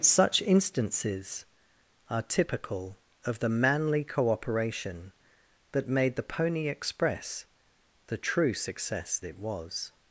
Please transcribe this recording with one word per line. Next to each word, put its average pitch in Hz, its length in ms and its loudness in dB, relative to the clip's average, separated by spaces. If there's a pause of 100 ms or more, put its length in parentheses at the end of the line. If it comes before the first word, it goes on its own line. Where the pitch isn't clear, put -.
Such - 400 6
instances 110 1040 2 (640)
are 113 140 -2
typical - 760 -2 (240)
of 117 140 -2
the 117 120 0
manly 143 540 2
cooperation 110 1080 -2 (600)
that 139 140 0
made 131 280 2
the 113 80 -2
Pony 165 460 -2
Express - 760 -4 (640)
the 110 100 -4
true 139 380 0
success - 680 -4
it 87 160 -10
was. 95 540 -8 (180)